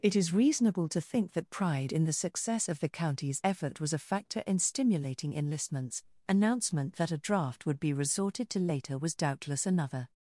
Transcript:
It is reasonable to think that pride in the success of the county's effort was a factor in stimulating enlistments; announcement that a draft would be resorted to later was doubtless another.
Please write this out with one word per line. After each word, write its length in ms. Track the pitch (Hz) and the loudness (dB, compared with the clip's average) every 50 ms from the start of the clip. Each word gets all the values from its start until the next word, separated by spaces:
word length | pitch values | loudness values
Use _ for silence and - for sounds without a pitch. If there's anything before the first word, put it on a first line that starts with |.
| - | 4
It 120 | 208 185 | 4 4
is 200 | 202 180 165 | 4 2 4
reasonable 540 | 170 208 247 294 294 - 240 220 185 185 170 156 | 4 4 4 4 4 4 2 2 2 2 -2 0
to 120 | - 175 | 0 -2
think 320 | - - - 247 202 170 | -4 0 -2 -2 -2 0
that 180 | - 170 - _ | -2 -4 -4 _
pride 400 | - - 202 175 147 135 135 131 | -4 -2 0 0 2 0 0 0
in 140 | 139 160 160 | 2 2 2
the 80 | 160 | 2
success 560 | 151 - - 170 - - - 226 226 220 - - | 2 -2 -2 -4 -4 -4 -2 -2 -2 0 0 -2
of 100 | 165 - | -2 -2
the 100 | - 151 | -2 -4
county's 540 | - - 170 160 139 - 151 139 139 - | -2 -2 -2 -2 0 0 -2 -4 -4 0
effort 380 | - 196 190 - 160 139 - - | 0 0 0 0 -4 -6 -4 -4
was 140 | 156 147 160 | -2 -2 -2
a 40 | 143 | -2
factor 420 | - - 196 202 202 _ - 226 - | -2 -2 -2 -2 -2 _ -8 -6 0
in 120 | - 196 180 | 0 0 2
stimulating 760 | - - - - 269 240 202 151 139 135 131 - - 147 | 0 0 0 2 2 4 4 2 0 -2 -4 -4 -4 -4
enlistments; 720 | - 151 147 147 156 143 - - 151 135 131 120 - - - - - - _ - | -2 -2 -2 -2 -2 -4 -4 -4 -4 -4 -4 -6 -8 -12 -12 -16 -20 -14 _ 2
announcement 680 | 196 196 208 220 247 247 - - 175 147 139 175 - | 4 4 4 4 2 0 0 0 0 0 -2 -2 0
that 140 | - 170 160 | -2 0 0
a 60 | 165 | 0
draft 480 | 147 - - 208 190 156 127 123 - - | -4 0 0 0 2 0 -2 -4 -2 -2
would 160 | 156 147 139 | -2 -2 0
be 140 | - 151 143 | 0 0 0
resorted 560 | 139 143 143 - - 196 196 - - 247 - | 0 0 0 0 0 0 -2 -2 -4 -6 -2
to 80 | - 196 | 0 0
later 400 | 180 175 156 135 - - 135 135 | 0 2 0 -2 -2 -4 -6 -4
was 160 | 151 165 - | -2 -4 -2
doubtless 520 | - 165 143 135 - - 143 143 135 - | 0 0 0 0 -2 -4 -6 -4 -2 0
another. 440 | 190 185 175 147 135 - 127 127 - _ _ _ | 2 2 2 0 -2 -4 -6 -6 -8 _ _ _